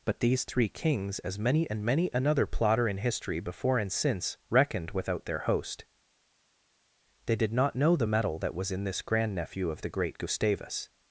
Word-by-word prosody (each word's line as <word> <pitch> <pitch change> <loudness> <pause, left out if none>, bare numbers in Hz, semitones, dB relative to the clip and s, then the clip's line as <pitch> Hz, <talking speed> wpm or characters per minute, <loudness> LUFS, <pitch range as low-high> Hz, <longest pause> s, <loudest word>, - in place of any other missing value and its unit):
But 105 - -2
these 125 +2 +3
three 120 -4 +1
kings 100 - -1
as 95 +2 -5
many 135 +10 +2
and 105 -1 -3
many 140 +11 +2
another 140 +4 +3
plotter 115 +2 +2
in 100 -3 -2
history 110 -6 -2
before 130 +10 -1
and 105 -5 -1
since 95 -1 0
reckoned 125 - +3
without 95 -2 -3
their - - -3
host. - - -2 1.4
They 115 - +2
did 110 0 0
not 130 +3 +2
know 150 +7 +5
the 120 -9 +1
mettle 105 -7 0
that - - -3
was 95 +2 -3
in 95 +2 -3
this 95 -1 -2
grandnephew 95 -5 -1
of 75 - -6
the - - -4
great - - -3
Gustavus. 105 -2 -1
110 Hz, 185 wpm, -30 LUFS, 95-125 Hz, 1.4 s, know